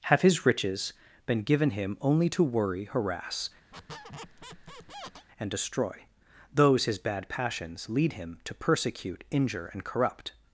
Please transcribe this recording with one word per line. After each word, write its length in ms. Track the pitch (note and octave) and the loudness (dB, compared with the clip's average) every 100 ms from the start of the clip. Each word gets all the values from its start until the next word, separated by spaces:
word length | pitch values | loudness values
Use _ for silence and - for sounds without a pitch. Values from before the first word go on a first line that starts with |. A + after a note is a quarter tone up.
Have 180 | - C#3+ | 4 6
his 220 | F#3+ D#3 B2+ | 6 6 4
riches 460 | - G2 F#2+ - - - - - | 2 -2 -4 -8 -12 -20 -14 -2
been 160 | A2+ | -2
given 280 | G#2 C#3+ D3+ | 2 2 2
him 240 | G#2 G2 G#2 | 0 -4 -2
only 260 | C#3 D#3 E3+ | 2 4 2
to 140 | - | 2
worry, 420 | D#3 A#2 G2+ F#2 | 2 2 0 -2
harass, 640 | G2+ C3 G2+ F2 - - - - _ - - A5 G5+ - - - A#4+ - - C5 - G5+ F5+ - _ - | -4 -2 -2 -4 -8 -8 -10 -12 _ -20 -16 -16 -14 -16 -16 -18 -18 -18 -18 -20 -16 -14 -14 -16 _ -10
and 100 | G#2 | -6
destroy 580 | G2 - - G#2 - - _ _ - - | -4 -4 -2 -4 -4 -20 _ _ -20 -2
those 340 | C#3 C#3+ C3 - | 6 6 6 2
his 120 | G2+ | -2
bad 300 | G#2+ G2 F#2 | -2 -4 -6
passions 600 | - B2 - E2 E2+ - | -4 -4 -4 -10 -12 -4
lead 260 | A#2+ D#3+ | 0 0
him 260 | F#2+ E2+ E2+ | -2 -10 -12
to 140 | - - | -14 -4
persecute, 680 | - D#3 B2 - F#2+ E2+ - | 0 0 0 -6 -10 -10 -2
injure, 380 | C#3+ C3 G2+ E2+ | 0 2 0 -8
and 160 | G2 | -10
corrupt?" 480 | - A#2 B2 - - - _ | -6 0 0 -2 -16 -16 _